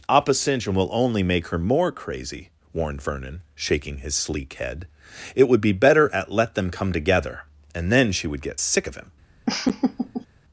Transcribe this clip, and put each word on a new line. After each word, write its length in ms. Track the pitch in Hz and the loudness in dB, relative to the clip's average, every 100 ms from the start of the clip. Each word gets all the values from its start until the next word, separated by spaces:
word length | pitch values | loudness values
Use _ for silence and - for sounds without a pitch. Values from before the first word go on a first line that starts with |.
| - | 4
"Opposition 640 | 135 143 135 147 131 104 | 4 4 0 0 -2 0
will 160 | 95 92 | 0 0
only 320 | 110 127 110 | 0 0 2
make 240 | 90 90 - | 2 0 -2
her 120 | 85 | -4
more 320 | 90 143 175 | 0 2 0
crazy," 580 | 139 - 65 62 65 - _ _ | -4 -10 -8 -10 -12 -16 _ _
warned 280 | 80 80 71 | -6 -4 -4
Vernon, 400 | 78 71 65 82 - | -8 -8 -10 -14 -18
shaking 420 | - - 78 73 69 | -10 -2 -2 -2 -10
his 160 | 71 | -6
sleek 380 | - - 73 65 | -4 -4 -6 -8
head. 340 | - 64 69 - _ - - - | -10 -10 -10 -14 _ -20 -18 -6
"It 120 | - 135 | 4 6
would 140 | 123 | 6
be 100 | 104 | 4
better 420 | 98 135 156 147 | 6 6 8 4
at 180 | 95 - | 0 -2
let 240 | 104 - | 0 0
them 160 | - 92 | -2 -4
come 220 | - 98 | -4 -2
together, 500 | 87 78 90 76 - - _ _ | 0 2 2 0 -12 -18 _ _
and 160 | 87 85 | -6 2
then 200 | 123 120 | 4 4
she 160 | 90 78 | 0 -4
would 140 | 71 | -6
get 200 | 76 - | -8 -6
sick 300 | - - - | -2 -2 -4
of 80 | |
him. 160 | - - _ _ _ - - - - 254 - - - - _ _ | -14 -18 _ _ _ -6 -2 -4 -2 -4 -4 -8 -8 -14 _ _